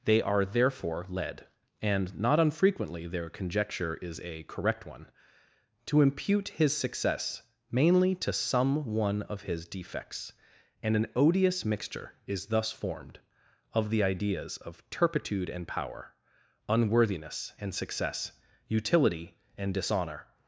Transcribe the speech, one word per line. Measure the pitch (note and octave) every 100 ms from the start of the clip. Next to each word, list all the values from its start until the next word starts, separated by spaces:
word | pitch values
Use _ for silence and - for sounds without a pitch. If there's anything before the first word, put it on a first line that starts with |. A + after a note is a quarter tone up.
They | - A2
are | G2 G2+
therefore | F#2+ A#2 B2+ - E2+ E2 F2+
led | F#2 D2+ - - _ _ _
(and | G#2+ G2 F#2+ F2+
not | A2+ D#3
unfrequently | D#3 D3 F#3+ G3 E2+ E2+
their | E2+ F2 E2+
conjecture | - F#2 G2 G#2 - E2+ D#2+
is | F2 D#2+
a | F2 D#2+
correct | D#2 - F2 -
one) | - C2 - _ _ _ _ _ _ _
to | - D3
impute | C#3 C#3 - G3+ G3
his | - D3+
success | - B2 - G#2 D2+ - - _ _ _
mainly | A#2 D#3+ F3+ F#3
to | F#3 -
some | - - B2+ C3 D3 C3+
one | G#2+ G#2 G#2
of | - G2+
his | - E2+ E2
defects; | F#2+ F2 C#2 - - - _ _ _ _ _
and | A2
an | A2 A2
odious | A#2+ D3 F3+ F#3 F3+
mixture | G#2+ G#2+ - - - _
is | - G2 -
thus | A2 A2
formed | - G2 D#2 C#2 - _ _ _ _ _
of | A2+ G#2+
the | A2
ideas | G2 F#2 G#2 E2+ D#2 -
of | - E2+ _
turpitude | - E3+ D3+ - G2 F2+
and | F2 E2+
power, | - C2 A1+ - _ _ _ _ _ -
unworthiness | A2+ A2 A#2 A2+ E2+ D#2 - - -
and | G2+
success, | - F#2+ - E2+ - - _ _ _ _
utility | A2 - E3+ B2 E2 E2 _ _ -
and | G2
dishonor. | F#2+ - G2+ E2 D2+ - _